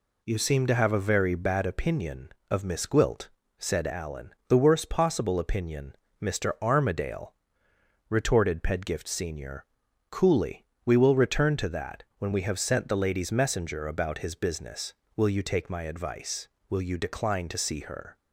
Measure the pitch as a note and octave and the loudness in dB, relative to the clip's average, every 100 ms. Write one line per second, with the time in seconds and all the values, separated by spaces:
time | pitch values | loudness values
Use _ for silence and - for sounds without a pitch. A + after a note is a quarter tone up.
0 | _ _ - A2 - C3+ B2+ B2 A2 G#2+ | _ _ -6 -4 2 2 4 2 4 2
1 | G2 G#2 F#2 F2 F#2+ F#2+ F#2+ - - D#3+ | 4 4 4 0 0 0 -2 -2 -2 -2
2 | D#2+ C2 C2 - _ G2 G2 E2 - D3 | -4 -8 -14 -20 _ -4 -2 -4 2 4
3 | D#2 - - _ _ _ - F#2 D2+ F2 | 4 0 -16 _ _ _ -2 -2 -2 -6
4 | D#2 C2+ B1+ _ _ B2+ D3 D#3+ - - | -8 -10 -14 _ _ 6 6 4 0 0
5 | E3 - G#2+ F2+ E2 G2+ E2 D2+ C#2 - | 0 0 -2 -2 0 -2 -2 -8 -12 -18
6 | _ _ G#2 - G#2+ - A2 C#3+ B2+ D#2+ | _ _ -6 -2 -4 -2 2 2 2 -2
7 | C2+ G1+ - _ _ _ _ _ _ _ | -4 -8 -14 _ _ _ _ _ _ _
8 | _ A2 - A#2+ F#2+ E2 G2+ F#2 F#2 D#2+ | _ 0 4 4 4 0 0 -2 -2 -6
9 | - - F2 D2+ C2+ C#2 _ _ _ _ | -6 -6 -6 -8 -10 -12 _ _ _ _
10 | _ - F#3 C3+ D#2 - _ _ - A#2+ | _ 2 4 4 2 -6 _ _ 4 6
11 | C3 C3 B2 - D3+ D3 F2+ D#2+ C2+ - | 6 6 4 2 0 0 -4 -4 -8 -12
12 | - _ G2+ G2 F#2 F#2 - B2+ - G2 | -20 _ -2 -2 -2 -4 0 0 0 0
13 | F#2+ F#2 F2 A2+ C3+ F#2+ E2+ D2+ D2+ D#2+ | 0 0 0 0 0 -2 -6 -6 -6 -2
14 | D#2+ D#2 E2+ E2 F#2 D#2+ A#1+ - - _ | -4 -4 -8 -2 -4 -4 -10 -12 -12 _
15 | _ - G#2+ G2 F#2+ F#2 - F2 D#2+ E2 | _ 0 0 0 -2 -4 -2 -8 -6 -6
16 | E2+ A1+ - - - _ _ F#2+ F2+ F2 | -8 -8 -10 -10 -12 _ _ -4 -2 -2
17 | F#2 - A2 G2 E2+ - - D2+ - - | -4 -2 -2 -2 -4 -6 -4 -6 -8 -12
18 | - - _ | -14 -20 _